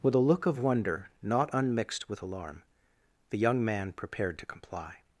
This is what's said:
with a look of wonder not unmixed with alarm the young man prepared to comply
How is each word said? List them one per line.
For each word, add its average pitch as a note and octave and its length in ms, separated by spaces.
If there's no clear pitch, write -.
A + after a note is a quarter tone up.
with C3 120
a B2+ 40
look D3 280
of C#3+ 120
wonder A2+ 520
not B2 300
unmixed B2+ 560
with G#2 140
alarm F2 400
the A2 80
young A#2 260
man G2+ 280
prepared F#2 460
to - 60
comply E2+ 520